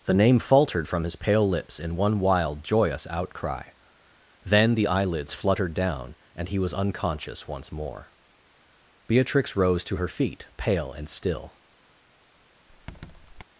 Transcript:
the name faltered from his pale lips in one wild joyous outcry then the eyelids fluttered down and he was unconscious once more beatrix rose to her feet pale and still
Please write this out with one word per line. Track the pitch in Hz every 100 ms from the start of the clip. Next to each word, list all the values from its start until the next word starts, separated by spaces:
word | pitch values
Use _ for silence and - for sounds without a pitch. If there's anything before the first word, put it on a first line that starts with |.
the | -
name | 95 110 123
faltered | - 135 151 85 76
from | 87
his | 82
pale | - - 107 101
lips | 87 - -
in | 82
one | 85 101 107
wild | 95 92 78 76
joyous | - 107 92 67
outcry | - 85 92 - 76 65 - _ _ _ _ _ _ _
then | - 104 110
the | 113 104
eyelids | 92 98 80 69
fluttered | - 98 95 90
down | 82 92 69 62 - _
and | - 90
he | 98
was | 92
unconscious | - 101 - 92 76 - 58 -
once | 71 -
more | 78 76 53 - _ _ _ _ _ _ _ _ _ -
beatrix | 117 127 139 127 98
rose | 92 90
to | - 82
her | 87
feet | - 120 - - -
pale | - 92 67
and | 71 76
still | - 92 73 67 _ _ _ _ _ _ _ _ _ _ _ _ - - - - - - - -